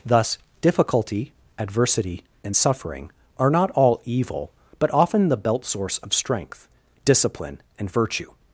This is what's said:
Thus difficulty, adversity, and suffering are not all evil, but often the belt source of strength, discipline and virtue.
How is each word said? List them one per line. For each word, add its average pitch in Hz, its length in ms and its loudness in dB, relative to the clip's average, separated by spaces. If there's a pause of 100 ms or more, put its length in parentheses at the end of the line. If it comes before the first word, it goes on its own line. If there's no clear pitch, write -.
Thus 113 320 2 (240)
difficulty, 139 720 0 (240)
adversity, 101 640 -2 (200)
and 101 120 -6
suffering 78 560 -2 (260)
are 131 120 4
not 180 220 2
all 127 320 4
evil, 117 480 -4 (260)
but - 140 0
often 170 360 4
the 135 80 2
belt 110 300 -2
source 98 340 -6
of 101 140 -6
strength, - 540 -4 (360)
discipline 82 580 0 (160)
and 98 120 -6
virtue. 110 420 -4 (220)